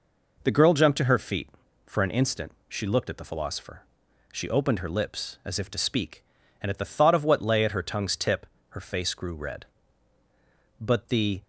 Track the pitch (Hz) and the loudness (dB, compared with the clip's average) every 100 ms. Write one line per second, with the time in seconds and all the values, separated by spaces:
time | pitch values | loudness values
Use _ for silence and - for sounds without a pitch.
0 | _ _ _ _ 135 117 160 147 151 139 | _ _ _ _ 0 6 6 6 4 4
1 | 131 123 - 90 - - _ _ _ - | 2 2 2 -6 -6 -18 _ _ _ -2
2 | 95 120 131 - 76 _ _ - 104 120 | 0 2 0 -2 -10 _ _ -8 0 0
3 | - 80 - 80 73 - - - _ _ | -2 -12 -8 -6 -6 -6 -12 -20 _ _
4 | _ _ _ - - 127 143 101 85 95 | _ _ _ -10 -2 0 2 -2 -2 -2
5 | 98 - - - - 90 95 - - 120 | -4 -6 -12 -12 -8 -6 -6 -6 -2 -2
6 | - - _ _ _ _ 101 98 101 - | -4 -12 _ _ _ _ -6 -4 -6 4
7 | 151 170 147 151 107 110 110 101 - 104 | 4 4 2 2 4 2 2 -2 -4 -4
8 | 98 - - 95 - _ _ 98 - 92 | -4 -2 -2 -2 -6 _ _ -16 -6 -4
9 | 95 - 90 80 73 - - _ _ _ | -4 -6 -8 -6 -8 -10 -16 _ _ _
10 | _ _ _ _ _ _ _ _ 110 120 | _ _ _ _ _ _ _ _ -2 -2
11 | _ 117 104 95 | _ 0 0 -2